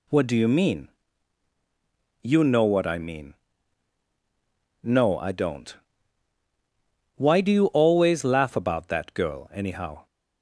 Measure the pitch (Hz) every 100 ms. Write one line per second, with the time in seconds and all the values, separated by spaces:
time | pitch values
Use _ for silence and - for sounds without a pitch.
0 | _ 147 123 117 113 143 190 82 65 _
1 | _ _ _ _ _ _ _ _ _ _
2 | _ _ 117 160 147 120 110 98 80 85
3 | 82 80 71 - _ _ _ _ _ _
4 | _ _ _ _ _ _ _ _ 113 127
5 | 117 85 90 92 90 69 - - _ _
6 | _ _ _ _ _ _ _ _ _ _
7 | _ _ 143 175 190 202 202 151 156 175
8 | 170 165 135 131 135 127 92 82 - 82
9 | 78 - 85 69 69 95 98 85 85 73
10 | _ _ _ _